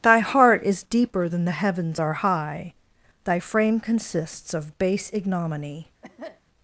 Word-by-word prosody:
Thy 225 0 +9
heart 240 0 +6
is 200 -2 -1
deeper 230 -7 0
than 175 0 -3
the 175 -2 -2
heavens 180 -5 -2
are 155 -1 -1
high, 175 -2 -3 0.5
Thy 175 -3 0
frame 220 +3 +1
consists 210 -9 -4
of 155 -2 -7
base 190 0 -1
ignominy! 165 -6 -5
185 Hz, 135 wpm, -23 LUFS, 165-215 Hz, 0.5 s, Thy